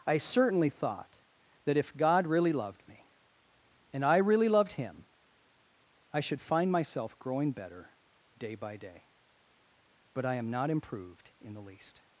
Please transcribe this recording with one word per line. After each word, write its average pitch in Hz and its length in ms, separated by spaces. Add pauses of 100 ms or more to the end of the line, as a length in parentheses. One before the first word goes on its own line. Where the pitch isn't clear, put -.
I 151 120
certainly 190 520
thought - 480 (480)
that 147 120
if - 180
God 165 300
really 165 280
loved 104 340
me, - 200 (880)
and 135 100
I 151 140
really 214 320
loved 208 240
Him, 110 320 (1040)
I 151 100
should 147 200
find 175 300
myself 147 480
growing 139 320
better 90 400 (460)
day 110 180
by 107 220
day. 92 280 (1080)
But 127 120
I 127 100
am 117 140
not 123 200
improved 101 600 (100)
in 107 140
the 107 80
least. 98 400 (180)